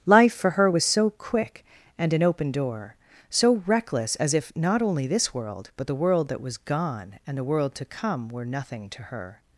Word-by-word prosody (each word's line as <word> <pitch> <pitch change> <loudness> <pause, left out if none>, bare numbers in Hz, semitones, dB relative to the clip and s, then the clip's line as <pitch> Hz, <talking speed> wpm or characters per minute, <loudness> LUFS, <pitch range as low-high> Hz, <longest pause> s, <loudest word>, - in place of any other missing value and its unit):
Life 225 +3 +9
for 185 - +1
her 195 +1 +5
was 170 -3 +3
so 215 0 +4
quick, 220 +2 -4 0.3
and 165 -1 -1
an 160 +1 +3
open 160 -5 +1
door, 115 -6 -5 0.3
so 235 -3 +4
reckless 215 - 0
as 155 0 0
if 160 -2 -1
not 185 +9 +1
only 170 - 0
this 215 - +1
world, 105 -6 -9
but 135 - -8
the 140 - -1
world 170 0 +1
that 130 - -6
was 125 -3 -8
gone 125 - -5
and 140 -2 -7
the 135 - -4
world 140 0 -1
to 135 - -9
come 130 - -5
were 120 +1 -9
nothing 120 -5 -8
to - - -12
her. 90 -4 -12
150 Hz, 205 wpm, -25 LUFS, 125-190 Hz, 0.3 s, Life